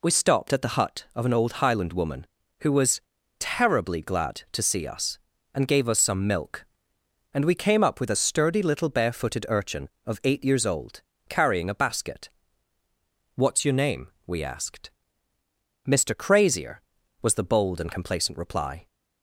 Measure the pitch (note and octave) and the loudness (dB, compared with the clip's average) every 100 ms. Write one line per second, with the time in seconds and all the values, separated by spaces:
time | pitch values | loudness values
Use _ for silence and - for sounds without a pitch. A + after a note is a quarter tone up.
0 | E3+ - - A#2+ - C3 A#2 - G2+ - | 2 2 4 2 2 -2 0 0 -2 -4
1 | - B2 A#2+ A#2 A#2 - C3+ A2+ F2 F2 | -10 -4 0 2 0 0 0 0 2 2
2 | E2 C2 - _ _ _ D3+ C#3 C3 - | 2 -2 -12 _ _ _ 2 4 4 0
3 | _ _ _ _ - - A#3+ C#3 F#2 E2+ | _ _ _ _ -8 0 2 2 0 -6
4 | D#2 F2 D2+ - - - - F#2 C#2+ - | -2 -2 -2 -6 -8 -4 -2 -2 -6 -6
5 | - - _ _ _ - C3+ C#3+ A#2+ A2 | -8 -8 _ _ _ -4 2 2 2 2
6 | - F#2+ G2+ F#2+ - - - _ _ _ | 2 0 0 -2 -4 -14 -18 _ _ _
7 | _ _ _ C#3+ D3+ F3 G3+ G#3+ F#3 - | _ _ _ -2 0 2 2 4 2 0
8 | A#2+ G2+ - - D#3 G3+ F3+ C#3+ D#3+ B2+ | -2 0 0 2 2 2 0 0 0 0
9 | A#2 A#2+ A#2+ A#2 - G#2 - D2 C2+ _ | 0 0 -4 -4 -2 -2 -2 -8 -10 _
10 | - G#2+ C3+ C#3 C3+ C3+ A2 D#2+ A1 - | -8 -2 0 0 2 2 0 -4 -8 -18
11 | _ _ _ - D3+ F#2 F2+ G2+ C3 - | _ _ _ 0 2 2 -2 -2 -2 -2
12 | - - - _ _ _ _ _ _ _ | -8 -12 -18 _ _ _ _ _ _ _
13 | _ _ _ - B2+ - D3 C3 C#3+ C#2 | _ _ _ 0 0 2 0 2 0 -2
14 | - _ - F2 C#2 B1+ - - - _ | -10 _ -6 -4 -4 -8 -12 -12 -20 _
15 | _ _ _ _ _ _ _ _ - C#3 | _ _ _ _ _ _ _ _ 0 0
16 | - - - G3+ G3 G2 C#2 - _ _ | 0 -4 4 4 4 0 -8 -16 _ _
17 | _ _ A2+ - F#2 A2 G2 F2 E2+ - | _ _ -2 0 2 2 2 -2 -6 -6
18 | - F2+ - - E2+ - C#2+ D#2+ _ _ | -6 -4 -4 -6 -6 -4 -4 -8 _ _
19 | _ _ | _ _